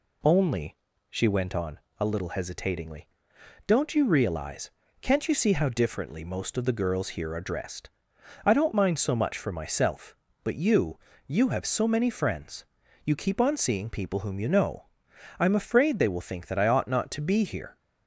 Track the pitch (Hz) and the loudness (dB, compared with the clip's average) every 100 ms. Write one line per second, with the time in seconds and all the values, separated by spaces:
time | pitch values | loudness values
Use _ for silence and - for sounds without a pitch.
0 | _ _ 151 180 190 98 76 _ _ _ | _ _ 2 4 2 -2 -6 _ _ _
1 | _ - 113 98 92 90 82 76 _ _ | _ 0 2 2 -2 -4 -6 -12 _ _
2 | 107 101 90 95 90 87 98 87 80 76 | -2 -2 -4 -6 -6 -6 -4 -4 -8 -12
3 | _ _ _ _ - - - 226 302 302 | _ _ _ _ -20 -18 0 2 2 0
4 | 269 151 107 80 71 67 - _ _ _ | 4 4 4 0 -6 -10 -14 _ _ _
5 | - 285 - 302 214 156 143 117 117 - | 0 2 2 0 2 2 0 2 0 0
6 | 69 78 82 92 - - 127 113 92 92 | -8 -8 -6 -6 -4 -2 -2 0 0 0
7 | 92 - 80 82 92 82 - - - _ | -2 -6 -6 -6 -6 -6 -8 -14 -18 _
8 | _ _ - - - 233 311 208 190 160 | _ _ -20 -2 2 4 2 2 2 2
9 | - 120 104 - - 85 78 - 110 71 | 0 2 0 -2 -6 -6 -6 0 0 0
10 | - _ _ _ 113 - 185 214 82 - | -16 _ _ _ -6 -2 4 4 2 -6
11 | _ _ - 156 254 208 - - 226 226 | _ _ -4 0 2 0 -2 0 2 2
12 | 247 - 131 78 - - _ _ _ _ | 0 0 -2 -2 -8 -18 _ _ _ _
13 | - 147 190 190 254 302 - 101 110 - | -2 0 0 2 0 2 0 -2 -4 -6
14 | 95 98 107 98 113 196 101 53 _ _ | -4 -4 -4 -4 2 2 2 -4 _ _
15 | _ - - - 180 208 - 240 302 220 | _ -20 -20 -2 0 0 2 4 4 2
16 | 110 87 - 90 87 95 107 127 - 127 | 0 0 -6 -10 -4 0 2 2 0 -2
17 | - - 151 208 208 85 - _ _ _ | -2 -6 0 0 0 -4 -10 _ _ _